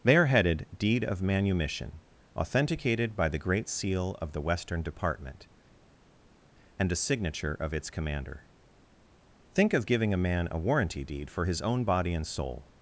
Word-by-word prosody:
They 130 +7 +9
are 175 - +9
headed 95 - +4
"Deed 110 +4 +2
of 100 -4 -3
Manumission," 95 -5 0 0.3
authenticated 120 - +1
by 80 - +2
the 80 - -2
great 95 +8 -1
seal 95 -1 -2
of 80 -2 -6
the 75 - -5
Western 85 +1 -2
Department, 70 -4 -5 1.3
and 95 -2 +2
a 90 - 0
signature 85 - -1
of 80 0 -5
its - - -4
commander. 75 -4 -6 1.1
Think 200 +2 +5
of 120 - +3
giving 115 -4 +3
a - - 0
man 90 -1 +1
a 80 - -4
warranty 95 - +1
deed 70 0 -9
for 90 - -2
his 90 -2 -1
own 120 +3 0
body 90 -3 +1
and 80 -2 -3
soul! 60 -2 -6
90 Hz, 165 wpm, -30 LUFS, 80-115 Hz, 1.3 s, They